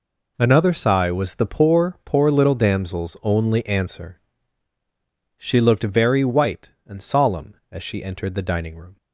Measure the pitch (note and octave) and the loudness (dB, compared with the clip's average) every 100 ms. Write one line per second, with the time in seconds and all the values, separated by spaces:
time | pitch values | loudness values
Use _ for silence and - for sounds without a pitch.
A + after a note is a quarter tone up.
0 | _ _ _ - B2 C3+ F3+ E3 A2+ F#2+ | _ _ _ -2 4 4 4 0 0 2
1 | F2+ F2+ F#2+ - A#2 - D#3 E3+ F3 - | 0 -2 -4 -4 -4 2 4 4 0 -6
2 | - C#3+ D3 C#3+ C#3 B2+ G#2+ F#2+ F#2 F2 | -4 0 2 2 2 2 2 2 -2 -6
3 | E2+ - G#2+ G#2+ A2+ A2 - G2 F#2 - | -8 -6 0 0 2 0 0 -2 -4 -8
4 | F2 F2 _ _ _ _ _ _ _ _ | -16 -18 _ _ _ _ _ _ _ _
5 | _ _ _ _ - B2 A#2 A2 G#2+ G#2 | _ _ _ _ -2 2 2 2 0 0
6 | A#2 C3+ C3+ B2+ C3+ - - _ - G2 | 2 2 2 2 0 -4 -14 _ -16 -14
7 | - C#3 C3+ F2 D2 _ _ F#2+ - A2 | -2 0 0 -2 -10 _ _ -14 -10 -10
8 | F#2+ F#2 G2 F#2+ F#2 E2+ E2 D#2+ F2 G2 | -8 -6 -6 -6 -4 -4 -6 -14 -20 _
9 | _ | _